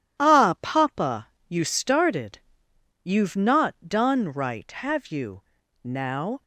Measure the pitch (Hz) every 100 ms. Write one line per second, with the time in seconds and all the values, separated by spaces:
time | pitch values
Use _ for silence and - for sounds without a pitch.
0 | _ - 294 302 208 160 - 311 302 -
1 | 151 110 - _ _ 170 156 - - 285
2 | 349 180 107 - _ _ _ _ _ _
3 | 175 202 196 202 202 294 240 - 170 214
4 | 254 269 190 139 131 113 - - 269 302
5 | - 151 117 95 _ _ _ _ 123 131
6 | 131 135 175 269